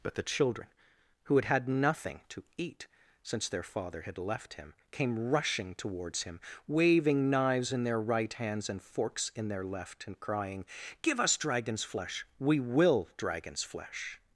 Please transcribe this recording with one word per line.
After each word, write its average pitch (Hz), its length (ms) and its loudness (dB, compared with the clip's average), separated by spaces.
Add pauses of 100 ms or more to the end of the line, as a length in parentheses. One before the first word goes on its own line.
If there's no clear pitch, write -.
But - 120 -4
the 101 80 -4
children, 120 440 0 (560)
who 143 120 2
had 131 100 6
had 131 220 2
nothing 135 640 0
to - 140 -12 (140)
eat - 300 -8 (360)
since - 260 -4
their 90 140 -2
father 87 380 -6
had 95 160 -8
left 95 380 -4
him, 76 180 -14 (180)
came 120 380 0
rushing 113 460 0
towards 90 480 -6
him, 85 160 -10 (280)
waving 151 640 6
knives 131 420 4
in 123 120 0
their 117 180 2
right 113 320 0
hands 107 360 -4
and 101 120 -6
forks - 540 -4
in 110 120 -4
their 98 160 -4
left, 95 440 -8
and 98 120 -12
crying, 98 460 -4 (360)
'Give 277 180 2
us - 180 2
dragon's 120 460 -2
flesh; - 420 -6 (140)
we 147 200 4
will 127 580 4
dragon's 85 460 -4
flesh. - 580 -10 (140)